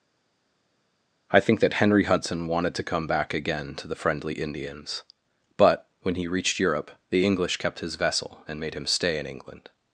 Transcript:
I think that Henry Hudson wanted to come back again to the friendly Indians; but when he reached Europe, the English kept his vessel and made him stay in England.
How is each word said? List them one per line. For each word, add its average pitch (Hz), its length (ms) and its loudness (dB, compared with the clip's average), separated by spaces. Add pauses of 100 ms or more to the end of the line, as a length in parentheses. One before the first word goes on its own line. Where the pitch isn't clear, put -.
(1300)
I 98 100 8
think 110 200 2
that - 140 2
Henry 104 300 4
Hudson 87 420 -2
wanted 85 280 -2
to - 80 -6
come 82 240 -4
back 78 280 -2
again 73 420 -4
to - 100 -14
the 80 80 -6
friendly 78 400 -4
Indians; 73 680 -8 (540)
but 87 280 6 (180)
when 92 120 0
he 87 120 -4
reached 90 320 -2
Europe, 80 320 0 (200)
the 92 160 4
English 92 320 2
kept - 220 -4
his 87 160 -8
vessel - 520 -2
and 76 140 -8
made 80 140 -6
him 76 120 -8
stay 82 320 0
in 71 80 -6
England. 67 440 -14 (240)